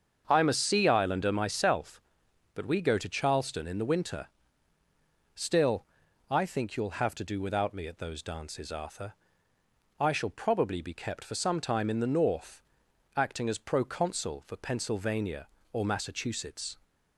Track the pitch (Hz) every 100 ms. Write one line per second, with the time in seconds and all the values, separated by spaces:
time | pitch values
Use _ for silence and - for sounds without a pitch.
0 | _ _ - 147 160 131 - 202 185 113
1 | 92 92 101 101 104 - 196 101 - -
2 | _ _ _ _ _ - 101 185 165 107
3 | 95 - 139 135 135 - 80 95 113 170
4 | 170 76 - _ _ _ _ _ _ _
5 | _ _ _ - - 170 139 104 _ _
6 | _ _ _ 143 185 143 107 - 104 -
7 | 120 - 104 101 98 101 101 95 87 85
8 | 85 78 - 82 78 - 76 80 76 -
9 | 101 - _ _ _ _ _ _ _ _
10 | 151 151 110 - - 214 117 90 80 80
11 | - - - 110 190 175 - 113 107 113
12 | 120 151 139 82 - - _ _ _ _
13 | _ - 131 - 117 107 - 143 120 -
14 | 175 - 95 71 - - - 120 - 104
15 | 107 110 101 73 71 _ _ 117 104 101
16 | - - 123 110 73 - - - _ _
17 | _